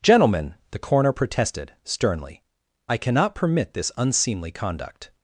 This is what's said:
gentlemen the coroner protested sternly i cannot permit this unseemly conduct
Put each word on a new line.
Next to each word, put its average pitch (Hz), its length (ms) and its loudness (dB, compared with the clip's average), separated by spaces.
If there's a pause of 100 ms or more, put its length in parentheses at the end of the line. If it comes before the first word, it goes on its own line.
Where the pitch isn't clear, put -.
gentlemen 107 520 4 (160)
the - 80 -10
coroner 139 320 2
protested 113 640 -4 (120)
sternly 78 580 -4 (460)
i 120 100 -2
cannot 131 360 0
permit 165 400 -2
this - 240 -6
unseemly 113 540 -2
conduct - 580 -8 (140)